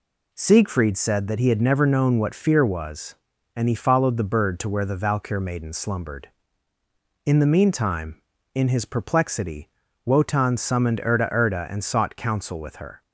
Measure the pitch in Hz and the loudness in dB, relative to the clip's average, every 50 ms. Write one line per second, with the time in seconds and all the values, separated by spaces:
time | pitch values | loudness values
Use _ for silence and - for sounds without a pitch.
0 | _ _ _ _ _ _ _ - - - 202 226 214 - - 131 113 110 98 - | _ _ _ _ _ _ _ -10 4 6 6 6 6 4 2 2 2 2 2 -2
1 | - - 104 101 101 98 110 110 127 127 113 104 117 127 139 135 147 139 139 135 | -2 -2 -2 -2 -2 -2 -2 0 2 2 2 4 2 2 4 4 2 2 2 2
2 | 135 127 123 113 107 - - - - 160 156 156 135 107 92 85 78 78 78 - | 2 2 2 2 0 -2 -4 -4 0 2 4 4 4 2 0 -2 -6 -8 -10 -12
3 | - - - _ _ _ _ _ _ _ _ 117 117 120 117 - - 135 131 131 | -14 -16 -18 _ _ _ _ _ _ _ _ -2 0 0 0 0 2 2 2 4
4 | 131 131 120 113 110 92 - 113 104 98 90 87 - 107 101 104 101 95 101 90 | 4 2 0 0 -2 0 0 0 0 0 -2 -4 -4 -4 -2 -2 -2 -4 -4 -2
5 | 101 104 104 104 - - 107 98 95 87 87 85 80 78 78 - - 113 98 90 | -2 -2 -2 -2 -4 -4 -4 -4 -4 -4 -6 -8 -8 -10 -10 -8 -6 -6 -6 -6
6 | 85 76 71 69 - - _ _ _ _ _ _ _ _ _ _ _ _ _ _ | -6 -8 -12 -14 -16 -20 _ _ _ _ _ _ _ _ _ _ _ _ _ _
7 | _ _ _ _ _ 147 143 151 147 143 156 180 202 202 180 - 113 98 87 80 | _ _ _ _ _ 2 2 4 4 4 4 4 4 2 2 0 -2 -2 -2 -4
8 | 80 78 78 _ _ _ _ _ _ _ _ 135 131 127 127 123 104 _ - 123 | -8 -10 -14 _ _ _ _ _ _ _ _ -2 0 0 0 0 -2 _ -6 -6
9 | - - - 160 160 - - - 98 87 78 73 73 _ _ _ _ _ _ _ | -4 0 0 0 0 0 -4 -6 -6 -6 -8 -12 -14 _ _ _ _ _ _ _
10 | _ 120 127 147 147 - - 143 131 127 123 117 - - 127 123 123 120 117 107 | _ 2 2 2 2 2 0 0 2 0 0 -2 -2 -2 0 0 2 0 0 -2
11 | - 117 117 117 117 - - 117 117 110 95 87 85 - 98 104 - - - 117 | 0 0 0 2 0 0 0 0 0 2 0 -4 -6 -6 -8 -8 -6 -2 -2 -2
12 | 104 - - - - 117 110 101 - - 90 80 78 71 - - 73 67 - - | -2 -2 -6 -8 -6 -4 -4 -4 -6 -8 -10 -10 -10 -12 -12 -14 -16 -16 -16 -20
13 | _ _ | _ _